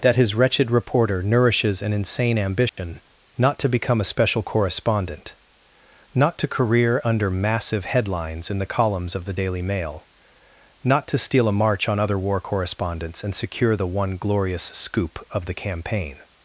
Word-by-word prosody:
That 125 -2 +4
his 125 -5 +3
wretched 125 +1 +2
Reporter 115 -5 +1
nourishes 105 -2 +2
an 105 +1 -2
insane 110 +3 +1
ambition 95 -3 -3 0.4
not 135 +4 +2
to 140 - +2
become 120 -2 0
a 100 - +1
Special - - +3
Correspondent; 100 -4 -2 0.8
not 145 +6 +2
to 150 - 0
career 120 -1 +1
under 110 -4 0
massive 105 +1 +1
headlines 85 -9 -3
in 100 -1 -4
the 95 - -5
columns 95 -6 0
of 90 - -7
the 100 0 -7
Daily 95 -1 -4
Mail; 90 -5 -6 0.8
not 140 +3 +2
to 140 - +1
steal 125 -5 +5
a - - +1
march 105 0 +1
on 105 -1 0
other 105 -1 0
War 100 0 -2
Correspondents 85 -3 -2
and 100 -2 -5
secure 115 +4 +2
the 100 -3 -3
one 95 0 -4
glorious 95 -3 0
"scoop" - - +1
of 100 -4 -5
the 90 - -6
campaign. 90 - -6
105 Hz, 165 wpm, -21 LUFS, 95-115 Hz, 0.8 s, steal